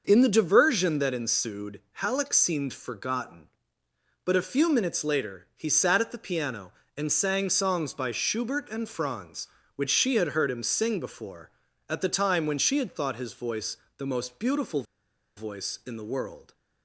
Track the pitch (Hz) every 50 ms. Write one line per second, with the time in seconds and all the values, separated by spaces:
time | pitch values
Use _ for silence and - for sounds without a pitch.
0 | _ - 202 240 262 247 185 220 190 156 190 233 294 320 254 180 175 175 156 143
1 | 139 135 127 120 117 110 - - - 113 101 101 101 104 101 - _ _ _ -
2 | 190 208 247 285 277 285 - - - - 165 143 143 135 - - - - 117 101
3 | - 131 131 127 117 - 87 85 - _ _ _ _ _ _ _ _ _ _ _
4 | _ _ _ _ _ 175 185 185 - - - 262 320 339 302 240 196 170 - -
5 | - 151 147 143 110 101 95 90 - _ _ _ - 151 - - - 175 185 202
6 | 226 226 - 220 - - 180 165 151 135 117 107 95 90 _ _ _ _ _ -
7 | 151 151 - - - 190 190 196 196 185 - - 196 190 185 175 160 135 - -
8 | 131 123 113 - - - - 226 240 214 277 285 285 - 214 226 226 214 - -
9 | 151 139 123 104 92 85 87 - - _ _ _ _ _ _ - 139 131 - -
10 | - 254 262 214 180 147 127 160 147 131 127 120 117 - - - 214 233 226 180
11 | 131 117 - - 117 98 90 85 82 - _ _ _ _ _ _ _ - 160 165
12 | - 175 - - 202 196 180 170 156 151 147 139 - - 262 294 262 180 - -
13 | 147 135 117 113 127 113 - - 120 120 113 110 104 - - _ _ _ _ -
14 | 139 139 131 123 123 - - _ 208 247 285 294 233 - - 143 117 _ _ _
15 | _ _ _ _ _ _ _ - 110 107 101 101 - - - - _ 131 117 110
16 | 107 107 127 135 117 95 82 73 - - _ _ _ _ _ _